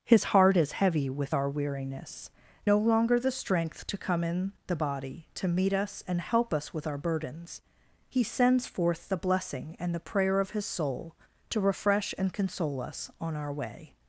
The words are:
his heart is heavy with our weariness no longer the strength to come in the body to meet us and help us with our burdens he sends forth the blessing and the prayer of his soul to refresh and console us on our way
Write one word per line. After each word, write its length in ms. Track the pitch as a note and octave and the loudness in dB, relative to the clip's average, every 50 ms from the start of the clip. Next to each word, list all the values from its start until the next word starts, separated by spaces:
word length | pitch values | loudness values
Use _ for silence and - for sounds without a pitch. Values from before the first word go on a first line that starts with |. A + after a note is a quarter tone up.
| _ | _
his 200 | - A#3 G#3 - | 8 6 6 6
heart 320 | - - G3 F#3 F#3+ F#3 | 4 6 6 6 8 6
is 160 | F#3 D3+ - - | 4 2 2 0
heavy 360 | - G3 F#3 E3 D#3 C#3 C3 | 0 2 2 2 2 0 -2
with 260 | C3+ C#3+ C#3+ C3+ - | -2 -4 -2 -2 -2
our 160 | C#3 C#3 C#3 | -2 -2 -2
weariness 800 | C#3+ D3 C#3+ C#3+ C#3 C#3 C3+ C3+ C3+ - - - - - - - _ - - - - _ - | -2 -2 -2 -2 -4 -4 -6 -6 -8 -10 -12 -14 -16 -16 -18 -18 _ -20 -20 -20 -20 _ 2
no 140 | G#3 G#3 | 2 2
longer 420 | G#3 G#3+ A3+ A3+ A3 A#3 A3+ A#3+ A#3+ | 4 4 2 4 4 4 4 2 2
the 120 | A#3+ C4 | 2 0
strength 540 | B3 - - - F#3+ E3+ E3 D#3+ - - - | -2 -4 -2 0 0 0 0 -2 -6 -8 -10
to 100 | - - | -10 -10
come 260 | - - - F3+ E3+ E3+ | -6 -2 0 0 0 0
in 280 | E3 E3+ F3+ F#3 G3 - _ _ | 0 0 -2 -2 -4 -6 _ _
the 80 | - F3 | -4 -2
body 500 | D3 D#3+ C#3+ C#3 C3+ C3+ C3+ C#3 D#3+ - _ _ | 0 0 -2 -2 -4 -6 -8 -10 -12 -14 _ _
to 120 | - - | -4 -2
meet 260 | F3+ E3+ F3+ F#3 F#3+ G3 | 0 2 2 2 2 2
us 300 | F#3+ G#3 - - - - | 0 0 -2 -6 -12 -4
and 140 | - F3+ F3 | -2 -2 -2
help 320 | - - - A#3 A#3+ - E3+ | 0 2 2 2 2 2 -2
us 200 | D3 - - - | -2 -2 -4 -8
with 120 | D#3 - | -6 -4
our 120 | D#3+ C#3+ | -4 -6
burdens 640 | C#3+ D3 E3+ D#3+ D#3 D#3+ B2+ C#3 E3 E3+ - - - _ _ _ _ _ _ _ _ _ | -2 -2 -2 -2 0 -2 -6 -8 -10 -12 -14 -16 -18 _ _ _ _ _ _ _ _ _
he 160 | _ - B3+ A#3 | _ -2 0 0
sends 420 | - - - B3 B3+ B3+ B3+ B3 | 0 2 4 4 6 6 2 0
forth 420 | - - - E3+ E3+ E3 - - | -4 -4 0 0 0 0 -2 -4
the 100 | - G3 | -6 -6
blessing 580 | E3 - F#3 F#3 F#3 - - - B2+ C3 D#3 - - | -2 0 0 0 0 0 -6 -8 -8 -8 -10 -10 -6
and 140 | E3+ F3 E3+ | -4 -4 -4
the 60 | E3+ | -4
prayer 400 | _ - - G3+ F#3+ F#3+ F#3+ G3 | _ -2 0 0 2 2 2 0
of 120 | G3 - | 0 -2
his 140 | - G#3 G3+ | -4 -6 -6
soul 500 | - - - D#3 C#3 B2+ B2+ - E3 - _ - _ _ _ _ _ | -4 -4 -2 -2 -2 -2 -4 -8 -12 -16 _ -20 _ _ _ _ _
to 100 | - A3 | -2 2
refresh 540 | F#3+ G3 F#3+ - - G#3 G3+ G#3+ - - - | 2 2 0 2 2 2 2 2 0 -4 -4
and 160 | - F#3+ F#3+ - | -2 -2 -2 0
console 480 | - G3 F#3 - - E3+ D3 C#3+ C3 | -2 -2 -2 -2 -2 -2 -2 -2 -4
us 280 | B2 C#3 C3+ - - - _ _ | -6 -6 -8 -12 -14 -14 _ _
on 160 | E3+ E3 D#3 | -6 -4 -4
our 160 | D3+ C#3+ D3 | -4 -4 -6
way 420 | C#3+ D3 B2+ A2 A2+ - - - _ _ _ | -4 -4 -6 -6 -8 -12 -16 -20 _ _ _